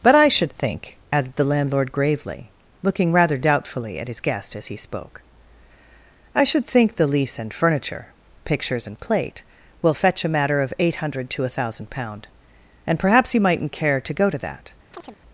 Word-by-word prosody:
But 250 +4 +9
I 300 0 +8
should 170 - +3
think," - - -6
added 140 -3 -1
the 145 - +2
landlord, 140 -2 0
gravely, 140 -5 -3 0.3
looking 190 -2 +1
rather 170 -4 +4
doubtfully 130 -5 -1
at 120 - -8
his 120 - -1
guest - - -2
as - - -5
he - - -9
spoke, - - -8 1.1
"I 285 - +5
should 280 -1 +3
think 235 -4 +3
the 160 - +3
lease 140 -3 0
and 110 -2 -8
furniture, 160 -6 -1 0.4
pictures 120 -4 -2
and 105 +1 -13
plate, - - -3 0.4
will 165 -2 +4
fetch 185 +4 +1
a 170 - -1
matter 145 -2 +1
of 135 - -3
eight 170 -2 +1
hundred 135 -5 -6
to 135 - -1
a - - -4
thousand 110 -3 -6
pound; 110 -5 -9 0.6
and 165 -1 0
perhaps 240 +7 +5
you 235 - +4
mightn't 165 -6 +1
care 140 -3 0
to 155 +4 -6
go 200 +5 +2
to - - -5
that?" - - -11
145 Hz, 185 wpm, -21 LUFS, 130-175 Hz, 1.1 s, But